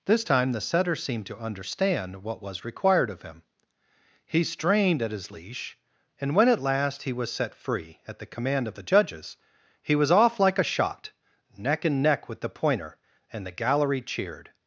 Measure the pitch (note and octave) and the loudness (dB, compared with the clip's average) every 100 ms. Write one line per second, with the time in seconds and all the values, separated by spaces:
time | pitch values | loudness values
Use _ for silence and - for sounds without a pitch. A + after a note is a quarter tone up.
0 | - A3+ - C3+ B2+ A#2 - E3+ F3+ D#3+ | 2 0 4 2 2 -2 0 0 0 -2
1 | - A#2 G2+ G#2+ A2+ G2 F#2+ - G3 C#3+ | -4 -6 -6 -8 -8 -8 -10 -2 0 0
2 | F#2 F#2+ G2+ A2 G2 F#2+ A#2+ - F#3+ F#3 | -4 -8 -8 -6 -8 -8 -10 0 4 4
3 | A#2+ F2+ F2+ E2 _ _ _ _ _ _ | 2 -4 -12 -16 _ _ _ _ _ _
4 | _ _ _ D#3+ E3 - E3 G#3 G3 D#3 | _ _ _ 0 0 -2 2 4 4 2
5 | A2+ G#2 F#2 F2 F#2 B2 - - _ _ | 0 -4 -8 -14 -12 -12 -12 -16 _ _
6 | _ _ C#3 E3 A#3+ A3 C3+ C3+ C#3+ - | _ _ 0 4 4 4 2 0 0 -4
7 | C#3 B2 A#2 - A2+ - - A2 E2 - | -6 -4 -4 -2 -4 -4 -4 -4 -4 -16
8 | - G#2+ G#2+ - B2 C#3 A2+ G2 F#2 G3 | -14 -12 -12 -6 -2 -2 -2 -8 4 4
9 | G3 E2 - - _ _ _ _ - D3 | 4 -8 -14 -18 _ _ _ _ 0 2
10 | C#3+ F3+ A3+ A3+ F#3+ F#3+ - - F#2 - | 6 6 4 4 2 4 0 0 0 -2
11 | - _ _ _ _ - A2+ D#3 E3 C#3 | -16 _ _ _ _ -6 -2 0 0 2
12 | D3 C#3 - A2+ - - D#3 A#2 D#2 - | 2 2 -2 -8 -8 -2 0 0 -4 -14
13 | _ _ _ A2 F#2+ F2 A2+ D3 C#3+ C3+ | _ _ _ -10 -8 -4 0 2 2 -2
14 | A#2 - F2+ D2+ - _ | -4 -6 -6 -10 -16 _